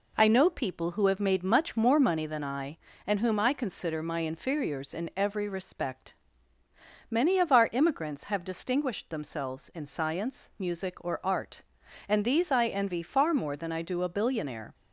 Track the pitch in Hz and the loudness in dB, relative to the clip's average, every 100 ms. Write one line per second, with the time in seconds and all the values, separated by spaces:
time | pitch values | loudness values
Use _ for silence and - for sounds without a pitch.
0 | _ - 220 226 339 - 208 - 170 180 | _ 2 6 6 4 2 -4 -2 -4 2
1 | 196 190 196 190 185 233 233 - 226 294 | 2 4 2 2 4 2 2 2 4 6
2 | 233 160 156 151 143 139 139 156 - - | 4 2 -2 -4 -4 -4 -6 -10 -20 -12
3 | - 208 233 214 220 285 208 - 170 160 | -2 0 2 2 0 0 -4 -2 -4 -2
4 | 165 165 160 160 262 302 208 139 143 - | -2 -2 -2 -2 -2 -2 -2 -4 -6 -6
5 | 170 - 202 208 208 190 - - 139 - | -6 -2 -2 -2 -4 -6 -8 -4 -4 -4
6 | - _ _ _ _ _ _ _ - - | -18 _ _ _ _ _ _ _ -20 -20
7 | - 226 302 381 339 254 226 247 320 - | -4 0 2 2 6 6 6 4 2 2
8 | 156 147 - 202 175 185 - 262 294 208 | -6 -6 -4 -4 -4 -8 -2 0 0 -6
9 | - 156 147 156 135 135 - 165 143 - | -8 -8 -6 -6 -6 -8 -12 -12 -10 -4
10 | 156 165 240 - - _ 180 170 185 - | -2 -2 -4 -8 -20 _ -4 -2 -6 -6
11 | 175 170 190 175 104 - _ _ - - | -6 -4 -2 -2 -4 -16 _ _ -20 -20
12 | - 208 208 294 349 254 233 202 196 175 | -2 0 2 0 2 2 0 -2 -2 -4
13 | 170 269 311 302 151 143 165 160 170 175 | 0 2 2 2 0 -4 -4 -4 -2 -2
14 | 180 196 226 254 143 113 107 - _ | -2 0 0 0 -2 -6 -10 -16 _